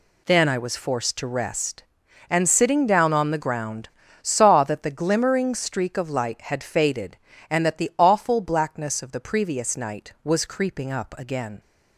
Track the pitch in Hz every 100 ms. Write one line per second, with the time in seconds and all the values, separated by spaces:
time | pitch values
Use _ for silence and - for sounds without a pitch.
0 | _ _ - 175 156 127 120 - - 123
1 | - - 127 123 107 - - - _ _
2 | _ _ _ 175 180 - 240 285 254 185
3 | 160 151 151 156 143 120 110 110 - _
4 | _ _ - - 214 165 139 151 156 139
5 | 170 208 254 262 254 233 - 196 180 -
6 | 165 139 120 110 - 139 - 165 151 127
7 | 98 - _ - - 160 160 - 170 -
8 | 180 208 - 233 180 165 156 - 147 -
9 | 131 127 - 214 190 131 117 - 113 104
10 | - _ 143 160 - - 196 - 135 135
11 | 104 - 123 131 113 101 _ _ _